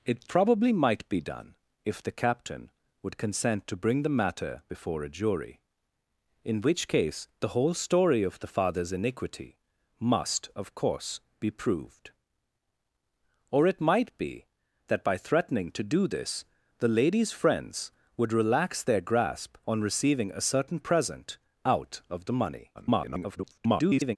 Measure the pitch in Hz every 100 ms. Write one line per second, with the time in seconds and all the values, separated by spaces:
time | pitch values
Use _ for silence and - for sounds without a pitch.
0 | - 117 - 170 202 226 247 208 131 107
1 | - 92 76 62 - _ _ _ 107 -
2 | - - 120 117 - 67 58 _ _ _
3 | 98 - 110 98 123 107 - 95 110 135
4 | 151 135 95 - 80 64 _ 87 90 80
5 | 73 76 107 90 58 - _ _ _ _
6 | _ _ _ _ - 110 120 180 - 139
7 | 80 - - _ 107 120 147 175 - 180
8 | 185 120 95 - - - 92 87 87 92
9 | 113 127 87 - 62 _ _ _ _ _
10 | 113 110 71 - - - 101 - 127 71
11 | - - _ _ 107 - 123 85 62 _
12 | - _ _ _ _ _ _ _ _ _
13 | _ _ _ _ _ 135 175 185 156 202
14 | 247 _ 73 60 _ _ _ _ - 107
15 | - 92 - 156 - 117 82 - 104 160
16 | 180 78 - - - _ _ _ 120 113
17 | 147 214 220 - 160 95 57 - - _
18 | _ - 117 113 110 131 180 - - 104
19 | 85 117 95 - - - - 110 104 -
20 | 143 139 101 95 - 135 - 165 - 170
21 | 110 67 - - _ _ 127 98 64 -
22 | _ 87 90 123 95 62 - - - 110
23 | - 92 101 - 95 _ 117 101 175 269
24 | 135